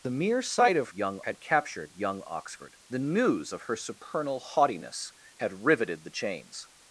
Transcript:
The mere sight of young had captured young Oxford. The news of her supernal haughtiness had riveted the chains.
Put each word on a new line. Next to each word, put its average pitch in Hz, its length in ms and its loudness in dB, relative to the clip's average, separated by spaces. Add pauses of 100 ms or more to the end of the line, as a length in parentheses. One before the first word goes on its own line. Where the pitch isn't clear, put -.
The 131 60 -4
mere 190 320 0
sight 190 360 4
of 127 160 2
young 98 280 -2
had - 180 -6
captured 85 560 0
young 98 320 -2
Oxford. 76 480 -10 (140)
The 127 100 -4
news 143 540 0
of 85 100 -10
her 113 140 -4
supernal 139 640 -6
haughtiness - 720 0 (240)
had 98 280 -4
riveted 110 380 4
the 85 60 -12
chains. - 580 -8 (240)